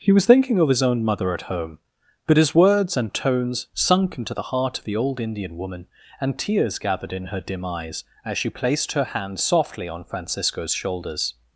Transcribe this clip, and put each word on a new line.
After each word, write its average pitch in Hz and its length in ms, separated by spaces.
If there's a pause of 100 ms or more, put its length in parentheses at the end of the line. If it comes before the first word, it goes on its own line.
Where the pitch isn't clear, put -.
He 202 80
was 196 140
thinking 247 380
of 151 80
his 127 120
own 123 240
mother 98 300
at - 140
home; 82 300 (500)
but 156 80
his 151 180
words 196 420
and 113 160
tones 123 640
sunk 185 420
into 117 160
the - 220
heart 127 240
of - 80
the 104 100
old 123 240
Indian 104 380
woman, 90 300 (340)
and 135 180
tears 170 400
gathered 95 360
in 92 140
her 95 120
dim 90 240
eyes 85 400 (180)
as 107 140
she - 140
placed - 420
her 139 120
hand 98 360
softly 127 480
on 85 160
Francisco's 87 680
shoulders. 92 580 (240)